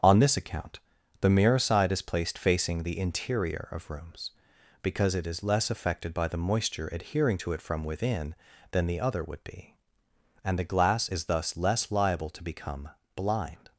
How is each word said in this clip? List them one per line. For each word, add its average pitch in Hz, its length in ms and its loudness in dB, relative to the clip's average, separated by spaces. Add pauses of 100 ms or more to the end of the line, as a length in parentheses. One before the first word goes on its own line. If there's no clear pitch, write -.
On 95 140 10
this 139 200 6
account - 420 -8 (420)
the 98 80 6
mirror 104 300 6
side 101 320 2
is 92 100 0
placed - 360 -4
facing 87 440 0
the 82 160 -4
interior 95 720 -2
of - 200 -10
rooms, 80 400 -12 (500)
because 95 320 0
it 85 140 -2
is 85 160 -6
less 104 260 2
affected 85 460 -4
by 85 120 0
the 82 100 -2
moisture 90 540 -2
adhering 120 460 0
to 87 160 -4
it 78 100 -2
from 78 220 -4
within, 80 540 -4 (340)
than 87 160 2
the 85 140 -2
other 90 240 -2
would 78 180 -12
be, - 320 -16 (680)
and 92 160 0
the 90 40 -2
glass 95 460 2
is 87 180 -6
thus 82 300 -2
less 98 380 0
liable 90 360 0
to - 140 -14
become 73 460 -8 (260)
"blind." 98 640 -4